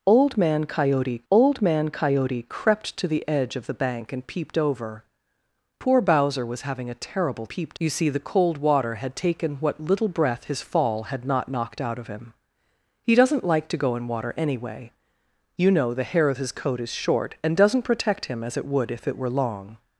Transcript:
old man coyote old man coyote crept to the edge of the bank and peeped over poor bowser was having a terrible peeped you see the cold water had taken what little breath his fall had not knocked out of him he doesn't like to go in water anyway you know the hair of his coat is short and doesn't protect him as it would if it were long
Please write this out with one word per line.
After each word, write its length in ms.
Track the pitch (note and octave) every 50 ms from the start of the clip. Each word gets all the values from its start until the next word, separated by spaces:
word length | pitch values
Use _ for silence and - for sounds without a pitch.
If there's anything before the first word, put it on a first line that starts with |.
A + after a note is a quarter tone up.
| _
old 280 | G3 G#3+ B3 C#4 C#4 -
man 300 | G#3+ F3 D#3+ D3+ D3+ D#3
coyote 560 | D3 - - C#3+ C#3 C#3 C3+ B2+ C3 A#2+ A#2 _ _
old 280 | F#3+ A3 B3+ C#4+ C#4 -
man 300 | G#3 F3 D#3+ D3+ D3+ D3+
coyote 560 | - - D#3 C#3+ C#3 C#3 C3 C3 C3 A#2+ A#2 _
crept 480 | - - - A3 G#3 G#3 - - - -
to 100 | - D#3+
the 180 | D#3 D3 -
edge 300 | - D#3 C#3+ C3 A#2+ -
of 100 | B2+ A#2
the 60 | -
bank 400 | C3 _ C#3 B2+ B2 A#2 A2+ -
and 140 | C3+ B2+ -
peeped 320 | - - F3+ D#3 - - E3
over 460 | D3+ D3 C3+ A#2 A#2 A2 A2 G#2+ _ _ _ _ _ _ _ _ _ _ _ _ _ _ _ _
poor 240 | - B3+ C4 B3+
bowser 420 | G3+ F3 D#3+ D3 C#3 C#3+ C3+ C#3 A#2+
was 180 | A#2 A#2+ B2
having 280 | - C#3 C3+ A#2+ B2 B2
a 120 | A#2+ _
terrible 440 | - - - G3 F3+ C#3+ A#2+ - A2+
peeped 320 | - - - E3 - - -
you 100 | E3+ D3+
see 200 | - - E3 D3+
the 100 | C3+ C#3+
cold 400 | - - - G3 F3+ F3 D#3+ C#3+
water 360 | D3 D3+ D3 C#3 A#2+ A#2 A2+
had 200 | G2+ B2 C3 -
taken 400 | - - F3 E3+ - E3+ D3+ D3
what 240 | C3 D3+ D3+ - -
little 280 | D#3 D3+ F#3+ - A3+
breath 360 | G3+ E3+ - D3 B2+ A#2+ - -
his 180 | - C#3+ -
fall 440 | - - - E3+ C#3 A#2 A2 A2 A2+
had 200 | - C3+ B2+ A#2+
not 240 | C3+ C#3 B2+ - -
knocked 320 | C3+ B2 A#2 - - -
out 160 | C#3 A#2+ A#2
of 80 | A#2+ A#2
him 300 | - G#2+ A2+ C3+ A#2+ - _ _ _ _ _ _ _ _ _ _ _ _ _
he 140 | _ - A#3
doesn't 280 | A#3 C4 B3+ D#4 B3+ -
like 260 | F3 E3 D#3 - _
to 80 | -
go 180 | C#3+ D3 B2+ A#2+
in 120 | A#2+ A#2+
water 280 | A#2+ A#2 A2+ A#2 A#2+ -
anyway 540 | - D#3+ D3+ C3+ A#2 A#2+ A2+ G#2+ - B2+ - _ _ _ _ _ _ _ _ _ _ _ _ _
you 140 | - F3+ F#3+
know 240 | G3 D#3+ B2+ A#2+ A#2+
the 80 | B2 B2
hair 260 | - - F3 D#3 C#3+
of 80 | C3+
his 140 | C3+ C#3 B2
coat 280 | - - - C#3+ B2+ B2
is 120 | A#2+ -
short 420 | - - - - D3 A#2 G2+ A#2+ - _ -
and 140 | D#3 D#3+
doesn't 240 | E3+ G3+ G#3+ A#3+ C4
protect 440 | A3+ - A#3 A3+ - G#3+ G3 - -
him 180 | - B2 A#2 A2+
as 120 | A#2+ -
it 100 | C#3+ -
would 260 | C#3 C#3 C#3 A#2+ A2
if 160 | A#2+ A#2 -
it 100 | C#3 -
were 140 | - C3 B2
long 460 | B2 C#3 C3+ A#2+ G#2+ G2 F#2+ G2+ A2 - _ _ _